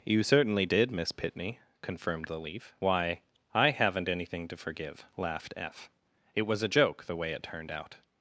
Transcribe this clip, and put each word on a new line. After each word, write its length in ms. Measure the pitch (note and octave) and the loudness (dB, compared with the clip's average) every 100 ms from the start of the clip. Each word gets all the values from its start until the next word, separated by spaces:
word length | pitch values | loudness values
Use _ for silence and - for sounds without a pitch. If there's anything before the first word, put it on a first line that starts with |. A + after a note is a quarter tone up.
"You 200 | - A2 | 2 2
certainly 440 | G#2+ C#3+ A#2+ G2+ | 6 6 6 0
did, 260 | F#2 F2+ B2 | 4 4 4
Miss 200 | F#2 D#2+ | 0 -4
Pitney," 480 | - - - F2+ A#2+ _ _ | -4 -6 -4 -8 -8 _ _
confirmed 460 | - F2+ - E2 D#2+ | -10 -6 -4 -6 -6
the 120 | D#2+ | -6
leaf. 340 | D#2+ F#2+ - _ | -8 -10 -14 _
"Why, 420 | F#2+ F#2 E2+ E2+ _ _ _ | 2 2 2 -4 _ _ _
I 180 | G#2+ C#3+ | 2 2
haven't 380 | C3 G#2+ F#2 F2+ | 4 2 2 -2
anything 380 | F2 F2 F2 E2+ | -2 -4 -6 -8
to 80 | F2+ | -8
forgive," 480 | - D#2+ D#2 C#2+ - - | -8 -6 -8 -10 -14 -6
laughed 360 | F2+ D#2 - - | -4 -4 -8 -10
Eph. 320 | E2+ - - _ _ _ _ | -10 -12 -20 _ _ _ _
"It 80 | - | -2
was 200 | G#2+ G#2+ | 0 0
a 60 | G#2+ | 2
joke, 380 | C#3+ B2+ D2+ | 4 4 2
the 120 | - E2+ | -8 -4
way 160 | E2 | -4
it 100 | D#2 | -6
turned 280 | - E2 D#2+ | -8 -10 -8
out." 260 | D#2 D#2 - _ _ | -10 -10 -18 _ _